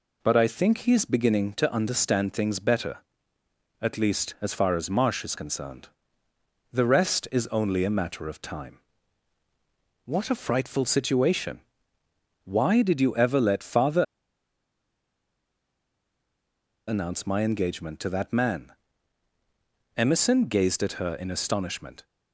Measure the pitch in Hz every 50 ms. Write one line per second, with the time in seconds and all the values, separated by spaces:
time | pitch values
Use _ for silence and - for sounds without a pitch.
0 | _ _ _ _ _ - 117 117 113 113 - - 175 208 226 - - 240 247 -
1 | - - 120 120 117 117 107 104 101 101 101 - 156 - - 110 110 104 123 -
2 | - - 110 98 101 98 - - 104 107 104 95 98 120 120 113 - 76 - -
3 | _ _ _ _ _ _ _ _ _ _ _ _ _ _ _ _ 110 113 - 110
4 | 110 104 95 - - - - _ 101 101 - - 101 92 90 85 80 85 95 113
5 | 135 123 - - - 80 - - 78 76 - - 71 69 65 64 - - _ _
6 | _ _ _ _ _ _ _ _ _ _ _ _ _ _ - 123 123 120 131 156
7 | 185 180 - - - - - 127 113 - 113 110 110 101 92 92 92 101 107 98
8 | 87 80 - - 78 78 76 - - - 85 78 69 64 62 _ _ _ _ _
9 | _ _ _ _ _ _ _ _ _ _ _ _ _ _ _ _ _ _ _ _
10 | _ - 139 185 214 - 262 - - - 120 131 131 - - 139 131 - - 139
11 | 123 - 139 127 127 160 180 - - - 65 - _ _ _ _ _ _ _ _
12 | _ _ _ _ _ _ _ _ _ 95 95 107 123 160 208 240 233 190 165 131
13 | 135 127 - 113 120 120 135 139 120 101 98 - - - - 117 127 147 151 175
14 | 160 _ _ _ _ _ _ _ _ _ _ _ _ _ _ _ _ _ _ _
15 | _ _ _ _ _ _ _ _ _ _ _ _ _ _ _ _ _ _ _ _
16 | _ _ _ _ _ _ _ _ _ _ _ _ _ _ _ _ _ - 113 101
17 | 87 85 90 - - 98 98 104 110 110 110 101 92 90 87 - 85 80 78 -
18 | - 95 90 95 101 _ - 120 127 120 92 71 64 - - _ _ _ _ _
19 | _ _ _ _ _ _ _ _ _ _ _ _ _ _ _ _ _ _ _ -
20 | 117 127 160 165 - - 254 262 226 131 104 101 95 92 - - 104 98 - -
21 | 95 87 80 - 90 95 92 - - - 110 101 92 85 - - - 65 65 -
22 | _ _ _ _ _ _